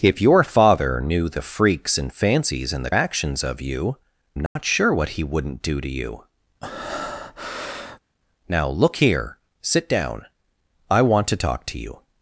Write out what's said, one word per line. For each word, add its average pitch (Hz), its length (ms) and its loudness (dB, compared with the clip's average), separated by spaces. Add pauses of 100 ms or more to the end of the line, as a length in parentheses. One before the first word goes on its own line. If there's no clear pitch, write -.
If 95 180 4
your 151 240 6
father 78 560 4
knew 82 300 0
the 76 140 -6
freaks - 560 2
and 67 120 -6
fancies 101 640 -2
and 65 100 -4
the 62 100 -6
actions 92 500 -2
of - 180 -6
you 92 360 -4 (420)
Not - 280 -6
sure 208 280 2
what 78 160 0
he 82 140 -4
wouldn't 71 380 -4
do 73 180 -2
to 69 80 -8
you! 62 360 -8 (2250)
Now, 78 220 0
look 101 260 2
here! 76 440 2 (240)
Sit - 260 -2
down. 67 380 -4 (640)
I 104 100 6
want 107 280 4
to 107 80 0
talk 64 300 -4
to - 120 -10
you." - 240 -14 (180)